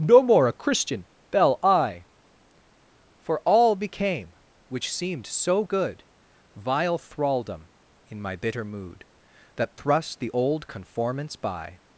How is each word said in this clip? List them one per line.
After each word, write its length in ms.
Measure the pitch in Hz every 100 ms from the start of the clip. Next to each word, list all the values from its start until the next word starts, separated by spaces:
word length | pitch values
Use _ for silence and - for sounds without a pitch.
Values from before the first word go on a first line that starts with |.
No 200 | 160 247
more 240 | 254 202 123
a 60 |
Christian 520 | - - 262 - 113 90 _ _
bell 300 | 196 156 127
I! 440 | 190 180 123 87 - _ _ _ _ _ _ _ _ _ _ _
For 200 | - 160
all 340 | - 214 240
became, 600 | 196 202 - 196 156 87 _ _ _ _
which 240 | 127 -
seemed 360 | - 180 160 104
so 360 | - - 190
good, 440 | 202 196 151 87 _ _ _ _ _ -
Vile 420 | 107 139 175 170
thraldom, 720 | - - 143 131 107 82 80 _ _ _ _
in 140 | 107
my 160 | 101 92
bitter 280 | 113 117
mood 400 | 104 104 92 - - _ _ _ _ -
That 200 | 113 -
thrust 440 | 139 151 160 -
the 100 | 117
old 380 | 123 131 156 -
conformance 680 | 101 90 - 117 135 147
by. 460 | - 107 87 82 92 _